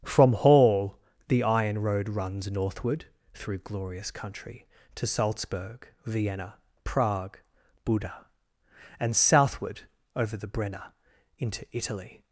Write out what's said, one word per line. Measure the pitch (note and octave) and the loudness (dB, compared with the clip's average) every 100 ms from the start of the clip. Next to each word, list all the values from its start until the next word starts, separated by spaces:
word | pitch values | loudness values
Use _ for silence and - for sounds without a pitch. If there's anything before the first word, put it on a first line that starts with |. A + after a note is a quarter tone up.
From | - - C3 | 0 6 6
Hall | A#2 C#3 D3 B2 G2+ G2+ - _ _ - | 8 8 8 8 4 -2 -8 _ _ -2
the | B2 | 0
iron | A2+ A2+ G#2+ G#2 | 2 2 0 -2
road | G#2 G2+ G2+ | 0 0 -2
runs | G#2 F#2 G2 G2 | -4 -4 -6 -4
northward | G2 G2 - A#2+ D#3 - _ _ | -2 -2 -2 -4 -4 -8 _ _
through | - - F#2+ | -14 -8 -8
glorious | - G2+ F#2+ F#2 G2+ | -6 -8 -8 -8 -10
country | - G#2 - G#2 - _ _ _ | -10 -12 -12 -14 -16 _ _ _
to | - A2+ | -8 -4
Salzburg, | - G#2+ A2 - F#2 F#2+ A#2+ - _ | 0 -2 -2 -6 -8 -8 -14 -20 _
Vienna, | A2+ A2 G#2 F#2+ F#2 - _ _ | -6 -2 -2 -4 -10 -14 _ _
Prague, | - C#3 A2+ G2 F#2+ - _ _ _ _ | -6 0 0 0 -6 -16 _ _ _ _
Buda, | - A2 F2+ - _ _ _ _ _ - - - | 0 0 -2 -12 _ _ _ _ _ -20 -20 -6
and | A#2 | -2
southward | A2+ - D3+ C#3 - G2 - - _ _ C3 | 2 6 6 4 -2 -10 -10 -18 _ _ -6
over | A2+ G#2+ | -4 -6
the | G2+ | -8
Brenner | A2+ G#2 F#2 - _ _ _ _ _ | -6 -6 -8 -16 _ _ _ _ _
into | A#2 - - | -6 -6 -10
Italy. | A#2+ - G#2 F2+ - _ | -8 -6 -8 -10 -20 _